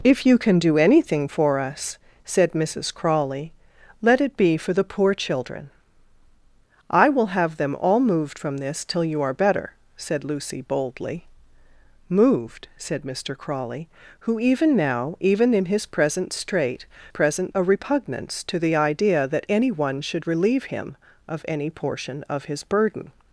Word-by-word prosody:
"If 265 +2 +5
you 250 -2 +8
can 205 -6 +4
do 165 -3 +4
anything 160 - +5
for 145 -2 +1
us," 135 +2 -6 0.3
said 175 -4 +2
Missus 160 -1 -2
Crawley, 155 -1 -2 0.5
"let 240 +3 +6
it 280 -4 -1
be 175 -6 +4
for 185 +4 -3
the 195 +1 +2
poor 195 0 +1
children." 140 -6 -5 1.2
"I - - +7
will 225 -9 +1
have 165 -3 0
them 140 -2 -2
all 195 +9 +3
moved 165 - 0
from 145 -3 -5
this 140 +3 -5
till 170 -1 -1
you 155 -2 -2
are 135 -1 -1
better," 195 +8 0 0.2
said 155 -4 -5
Lucy, 140 -2 -6
boldly. 135 +5 -6 0.8
"Moved!" 200 - +2
said - - -6
Mister 135 +1 -7
Crawley, 140 +2 -8 0.3
who 230 -1 -2
even 260 +5 +3
now 145 - -1
even 215 +6 +4
in 195 -3 +2
his 210 +3 -1
present 170 +3 -1
strait - - -3 0.2
present 165 +4 -1
a 195 - +1
repugnance 200 +8 -1
to 180 - -3
the 165 -1 +1
idea 150 0 +2
that 150 - -3
any 225 +5 +3
one 140 - -2
should 160 +2 -5
relieve 200 +11 +1
him - - -9 0.3
of 160 -1 -8
any 155 -1 -4
portion 140 -2 -7
of 145 -1 -5
his 145 -2 -7
burden. 210 +1 -1
165 Hz, 160 wpm, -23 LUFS, 145-205 Hz, 1.2 s, you